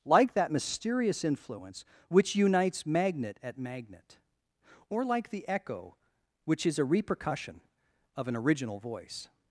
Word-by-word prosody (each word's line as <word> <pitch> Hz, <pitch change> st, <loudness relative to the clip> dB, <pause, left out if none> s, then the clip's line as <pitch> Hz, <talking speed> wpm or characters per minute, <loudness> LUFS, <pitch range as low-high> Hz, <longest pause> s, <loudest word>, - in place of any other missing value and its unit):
Like 245 Hz, 0 st, +7 dB
that -, -, +2 dB
mysterious 220 Hz, -, 0 dB
influence 100 Hz, -, -5 dB, 0.2 s
which 190 Hz, +3 st, +5 dB
unites 185 Hz, -3 st, +3 dB
magnet 155 Hz, -, 0 dB
at 125 Hz, +1 st, -9 dB
magnet; 125 Hz, -8 st, -11 dB, 0.7 s
or 225 Hz, +6 st, -1 dB
like 240 Hz, -3 st, -1 dB
the 205 Hz, -4 st, -9 dB
echo 195 Hz, 0 st, -5 dB, 0.5 s
which 160 Hz, +3 st, 0 dB
is 160 Hz, -3 st, +1 dB
a 145 Hz, -, +4 dB
repercussion 180 Hz, +9 st, -2 dB, 0.5 s
of 135 Hz, -2 st, -6 dB
an 125 Hz, -, -2 dB
original 125 Hz, -4 st, 0 dB
voice. 115 Hz, +1 st, -10 dB
160 Hz, 135 wpm, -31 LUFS, 125-195 Hz, 0.7 s, Like